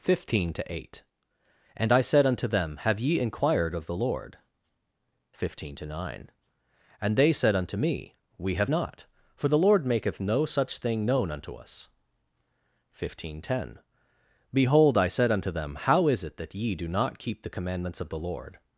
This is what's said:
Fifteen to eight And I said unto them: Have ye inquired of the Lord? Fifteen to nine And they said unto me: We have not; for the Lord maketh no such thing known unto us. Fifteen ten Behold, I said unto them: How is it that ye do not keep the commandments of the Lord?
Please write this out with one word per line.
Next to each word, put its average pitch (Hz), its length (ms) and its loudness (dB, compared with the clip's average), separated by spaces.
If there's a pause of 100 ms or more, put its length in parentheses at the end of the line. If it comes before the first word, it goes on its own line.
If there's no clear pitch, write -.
Fifteen 98 520 0
to - 120 -6
eight - 380 -12 (720)
And 113 140 0
I 127 100 6
said 143 240 4
unto 127 220 0
them: 85 300 0
Have 107 220 0
ye 139 200 0
inquired 110 560 0
of 80 100 -6
the 87 100 -4
Lord? 92 440 -4 (920)
Fifteen 78 440 -8
to 78 100 -10
nine 76 460 -8 (680)
And 107 160 0
they 143 160 6
said 113 240 2
unto 92 220 -2
me: 107 380 -2 (240)
We 90 160 0
have 104 160 0
not; - 380 -4 (280)
for - 140 -2
the 147 100 4
Lord 190 260 4
maketh 117 360 0
no 110 240 0
such - 340 -2
thing 113 260 -2
known 113 280 0
unto 73 200 -10
us. - 360 -16 (1040)
Fifteen 80 500 -8
ten 101 380 -6 (720)
Behold, 135 440 6
I 92 120 4
said 120 240 2
unto 98 180 0
them: 78 240 -6
How 170 320 2
is 123 160 2
it 80 140 -8
that - 180 -10
ye 101 220 -2
do 85 100 -6
not 95 320 -2
keep - 240 -6
the - 80 -8
commandments 90 500 -4
of 90 80 -6
the 80 120 -6
Lord? 82 400 -8 (160)